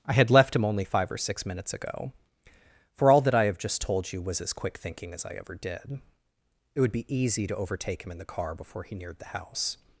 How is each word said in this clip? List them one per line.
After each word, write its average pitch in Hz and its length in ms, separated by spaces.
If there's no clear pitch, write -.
I 139 80
had 120 180
left 131 240
him 113 100
only 104 200
five 95 260
or - 60
six - 280
minutes 92 280
ago - 380
for 135 180
all 139 100
that 131 140
I 113 100
have 98 120
just - 240
told 95 300
you 92 100
was 90 200
as 87 120
quick - 240
thinking 87 360
as 82 120
I - 140
ever - 160
did. 95 460
It 143 80
would 123 100
be 117 220
easy 123 340
to 98 80
overtake 95 480
him 90 80
in 87 60
the 92 80
car 82 300
before - 280
he - 120
neared 87 240
the - 60
house. - 520